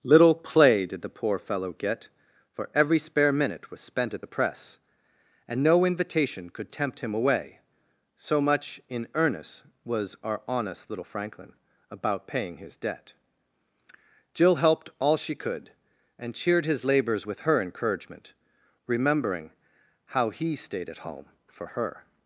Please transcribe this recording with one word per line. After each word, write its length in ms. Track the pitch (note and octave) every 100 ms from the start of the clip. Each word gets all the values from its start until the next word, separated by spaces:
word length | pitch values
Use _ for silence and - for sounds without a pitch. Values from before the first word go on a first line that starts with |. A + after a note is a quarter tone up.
Little 300 | B2+ D#3 E3+
play 540 | D#3+ - D#3+ C#3+ G#2+ F#2
did 160 | F#2
the 120 | -
poor 220 | - A2 G2
fellow 360 | - G2 F#2
get, 340 | E2+ G2+ A2+ - _ _ _ _
for 200 | - -
every 240 | C#3+ D3+ D#3+
spare 340 | - D3 D3
minute 380 | C#3+ C3+ E2 -
was 120 | F2
spent 340 | - - A#2+
at 80 | G2
the 80 | -
press, 500 | - A2+ B1+ - - _ _ _ _ _ _ -
and 120 | A#2
no 240 | D3 F3
invitation 680 | F3+ F3 F3 D#3+ C#3 - F2
could 200 | - -
tempt 300 | - C#3 -
him 140 | A#2
away, 440 | G#2 C3+ A2+ C#2+ - _ _ _ _ _ _
so 240 | - D3+
much 400 | C#3+ C#3+ - - _
in 200 | B2 A#2
earnest 500 | D#3 D#3+ F2 D2+ - - _
was 300 | A#2+ A2+ G2+ -
our 200 | A2 G#2+ -
honest 420 | B2+ G#2 F2 -
little 160 | G2+
Franklin 480 | - G#2+ G#2+ - E2 _ _ _ _
about 380 | G2+ A2+ G2 -
paying 300 | C3 F#2+ D#2+
his 180 | D#2 -
debt. 380 | A2+ F2 - _ _ _ _ _ _ _ _ - _ _ _
Jill 220 | - F3 D#3
helped 340 | D#3+ D#3+ - _
all 160 | C#3 D#3
she 180 | -
could, 380 | D3+ A#2+ E2 - _ _ _ _ -
and 180 | A#2+
cheered 320 | - F3 F3 D#3
his 180 | C3+
labors 420 | C3 C#3 A#2 G#2+
with 160 | G2+ G2+
her 180 | D#3+ C#3+
encouragement, 760 | F#2 - A#2 F#2+ - - - _ _ _ _ _ -
remembering 680 | A#2+ C3+ D3+ A2+ F2 D#2 _ _ _ _ _ _
how 220 | C3 A#2
he 260 | - E3
stayed 360 | C#3+ - F#2+ E2+
at 180 | D#2+ E2+
home 160 | C#2 C#2+ _ _
for 220 | - E2+
her. 380 | - G#2+ - _ _